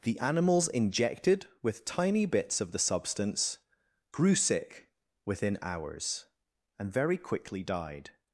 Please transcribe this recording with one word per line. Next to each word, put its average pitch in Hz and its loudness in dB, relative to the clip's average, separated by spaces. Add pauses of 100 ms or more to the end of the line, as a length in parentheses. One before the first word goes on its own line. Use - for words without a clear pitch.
The 117 0
animals 165 4
injected 120 2 (140)
with 113 -2
tiny 202 0
bits 117 0
of 90 -4
the 95 -4
substance - -2 (540)
grew 185 4
sick - -2 (340)
within 101 0
hours - -8 (500)
and 101 -6
very 151 0
quickly 98 -6
died. 78 -6 (220)